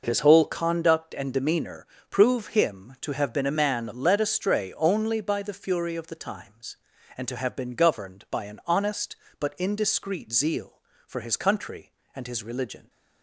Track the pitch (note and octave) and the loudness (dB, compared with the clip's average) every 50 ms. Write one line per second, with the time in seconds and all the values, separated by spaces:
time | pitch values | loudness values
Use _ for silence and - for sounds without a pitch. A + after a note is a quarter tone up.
0 | - A#2 A2+ - - D3 D#3+ E3 D#3 D#3+ - - E3 E3 E3+ E3+ D#3 E3 D#3+ D#3+ | -2 -2 -2 4 8 8 8 8 8 4 -2 -2 0 0 0 2 4 4 4 4
1 | - _ - C#3 C#3 C#3 B2 C3+ C3 D3+ E3+ E3 A#2+ F#2+ E2+ D#2+ - _ - - | 0 _ -8 -6 -6 -2 -2 0 0 0 0 0 -2 -6 -10 -12 -14 _ -20 -20
2 | _ _ - - G#3 B3 B3+ A#3+ G3+ - - A3 E3 A2 G2 F#2+ F#2+ A#2+ C3 _ | _ _ 4 6 6 6 6 0 -4 0 2 2 2 2 -2 -10 -16 -18 -14 _
3 | - - C3+ C3+ D3 C3 A2+ C#3+ C3 C#3 D3+ D#3 D3+ C#3+ C3 A#2+ A#2 A2 G#2 B2 | -6 -6 -2 -2 -2 0 0 0 0 0 0 2 0 2 0 -2 -4 -6 -6 0
4 | C3 E3 G3+ G3+ G#3+ G3+ - - - G3+ D#3+ A2 G2 F#2+ E2 - D#3 E3 G3+ G#3+ | 2 2 2 2 0 -2 -2 -2 0 2 2 2 0 -4 -4 0 2 2 2 2
5 | G#3+ A3 A3+ A3 G3 - G3+ G3+ G3 G3+ F#3 - - F#3+ F#3 F3 E3+ E3+ E3 E3 | 0 -2 -2 -2 -2 -2 -2 -2 -4 -8 -10 -8 -4 -2 -2 0 0 -2 -4 -6
6 | D#3+ - E3 - - C3 G#2 F2+ - - G#2 A2+ - - - _ _ _ _ _ | -6 -8 -12 -10 -8 -10 -10 -10 -14 -20 _ _ -16 -16 -16 _ _ _ _ _
7 | - - - - B2+ - C3 A2 B2+ B2+ - - B2+ B2 B2 A2+ E3 E3+ - - | -20 -16 -10 -8 -6 -6 -4 -4 -4 -4 -2 -4 -6 -6 2 4 4 4 4 2
8 | G2 F#2 F#2 G2 - _ - A#2+ G#2 G#2 G#2+ - - - E3+ G3 G3+ G#3 G#3 - | -10 -12 -12 -18 -8 _ -4 -4 -4 -6 -12 -10 -2 0 0 2 0 -2 -4 -6
9 | - - - _ _ - _ _ D3 D3 - - F3+ G3 G#3 G3+ G#3+ - - - | -8 -10 -10 _ _ -20 _ _ -4 -4 -2 -2 -2 -2 0 0 0 0 0 -4
10 | - G3 G3 D#3+ A2+ A2 A2+ A#2 C3+ D#3+ D#3+ A#2+ F#2+ - _ _ _ _ _ _ | -4 -4 -6 -6 -6 -4 -2 0 0 0 0 -2 -6 -8 _ _ _ _ _ _
11 | _ _ - B2 G#2+ A#2+ - - - F#3+ G#3+ G3+ - - G2 E2+ - _ _ _ | _ _ -8 -6 -4 -4 -6 0 2 0 0 0 -4 -10 -10 -12 -14 _ _ _
12 | _ _ _ C#3 B2 B2+ B2 G#2 G2+ A2 A#2+ B2+ B2+ A2 - D2+ - _ _ _ | _ _ _ -10 -8 -6 -8 -8 -6 -6 -4 -4 -4 -4 -6 -18 -18 _ _ _
13 | _ _ _ _ | _ _ _ _